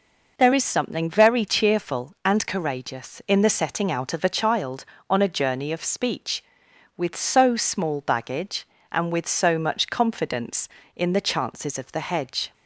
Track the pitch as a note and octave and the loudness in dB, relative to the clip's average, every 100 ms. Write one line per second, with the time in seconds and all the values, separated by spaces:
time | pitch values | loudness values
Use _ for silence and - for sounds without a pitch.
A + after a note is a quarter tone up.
0 | _ _ _ - B3 C4+ - E3 - E3 | _ _ _ 2 4 4 0 -2 -2 -4
1 | E3 G#3 A3 A#3+ G#3 - G#3+ G#3+ - B2+ | 0 6 6 6 0 2 2 2 -2 -6
2 | B2+ _ F#3+ G#3 - F#3+ D#3+ C3 B2 C3 | -6 _ 0 0 0 -2 -2 -4 -8 -12
3 | - - - G3 G#3+ - D#3 - G3+ B2+ | -14 -16 2 4 4 2 -4 -2 -2 -2
4 | C3+ D#3+ F#3 - A3 A3+ C3+ C3+ - - | -4 -2 -2 0 0 0 -2 -8 -14 -20
5 | _ F#3+ G3+ - C3+ B2+ C#3+ D#3+ - - | _ 2 2 2 0 0 -4 -6 -6 -4
6 | B3 - - - _ _ _ _ _ - | -2 -2 -6 -8 _ _ _ _ _ -6
7 | F3 - - C4 C4 A#3 - - D#3+ D3 | -6 -4 2 4 4 2 -2 -2 -2 -2
8 | - A#2+ - C3 G3 - - _ _ D#3+ | 0 -2 -2 -8 -6 -10 -12 _ _ -4
9 | E3+ E3+ - - F3 E3 D#3 - - - | -2 -4 -4 0 2 2 -2 -4 -4 0
10 | A#3 - D#3 B2 A#2 - - - _ - | 0 0 -4 -4 -6 -8 -10 -18 _ -4
11 | F3 F#3+ - D#3+ B2 - D3 - - D#3+ | 0 0 0 -2 -4 -6 -8 -8 -8 -8
12 | - E3+ B2+ - - _ | -4 -4 -4 -8 -8 _